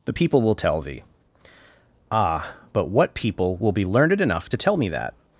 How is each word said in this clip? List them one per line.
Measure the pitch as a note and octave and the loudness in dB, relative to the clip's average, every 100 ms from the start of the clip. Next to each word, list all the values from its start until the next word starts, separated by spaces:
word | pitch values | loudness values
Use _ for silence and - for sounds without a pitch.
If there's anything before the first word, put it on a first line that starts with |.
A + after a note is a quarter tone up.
The | - | -6
people | A#2 B2+ C#3 | 0 2 4
will | A2 G#2 | 4 2
tell | E2 D#2 | 0 0
thee." | C#2 B1+ - _ _ _ _ _ - _ _ _ _ | -4 -14 -18 _ _ _ _ _ -20 _ _ _ _
Ah, | A2 F2+ D#2+ - - - | 0 0 -2 -6 -16 -4
but | A2 D#2+ | -2 0
what | G#2+ E3+ | 0 0
people | - A2+ F#2 F#2 F2+ | 0 -4 -2 -2 0
will | A2 | -2
be | G2 | 0
learned | F#2 A2 D#3 G3+ | 0 2 2 2
enough | D#3 E2 - | 0 -2 -4
to | A#2 | -2
tell | F#3+ G3+ | 0 0
me | G2+ | -2
that? | C#2 A#1 _ _ | -4 -8 _ _